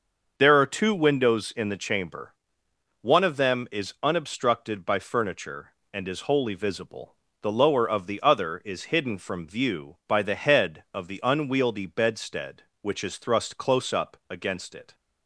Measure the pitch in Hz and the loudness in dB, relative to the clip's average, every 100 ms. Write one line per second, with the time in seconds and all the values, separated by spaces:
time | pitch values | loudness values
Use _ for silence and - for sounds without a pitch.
0 | _ _ _ _ 139 147 135 - 220 196 | _ _ _ _ 8 8 6 2 0 4
1 | 151 143 123 113 - - 104 98 - 104 | 2 4 4 2 -2 -6 -4 -4 -4 -4
2 | 85 71 - _ _ _ _ _ _ _ | -4 -10 -16 _ _ _ _ _ _ _
3 | 110 165 185 139 131 123 120 104 95 - | 4 4 4 2 2 2 -2 -8 -8 -2
4 | 139 170 147 - 123 117 - 104 87 98 | 0 0 -4 -2 0 0 -2 -8 -2 -4
5 | - 123 104 85 80 71 - _ _ 101 | -2 -2 -2 -6 -12 -14 -16 _ _ -8
6 | 92 90 - 143 120 92 104 87 - - | -8 -8 -2 0 0 -2 -4 -4 -12 -16
7 | - _ _ _ 107 110 147 135 113 104 | -18 _ _ _ -4 2 4 4 2 0
8 | 90 101 143 127 85 87 107 90 - 165 | -2 -2 2 2 0 -6 -10 -10 -2 -2
9 | 131 98 - 92 80 110 131 87 71 - | -2 -8 -8 -8 -8 -4 -2 -4 -10 -20
10 | _ 107 101 98 147 143 92 78 _ 101 | _ 0 0 -2 4 4 2 -6 _ -10
11 | 87 98 123 147 143 131 123 101 92 - | -10 -4 -2 0 0 0 0 -2 -8 0
12 | 113 110 - 85 69 - _ _ 104 95 | 0 0 -10 -8 -10 -14 _ _ -6 -4
13 | 98 - - 113 - - - 131 - 95 | -6 -8 0 0 0 -6 0 0 2 -4
14 | 78 - _ 90 101 90 - 73 - _ | -4 -10 _ -8 -6 -6 -10 -18 -20 _
15 | _ _ | _ _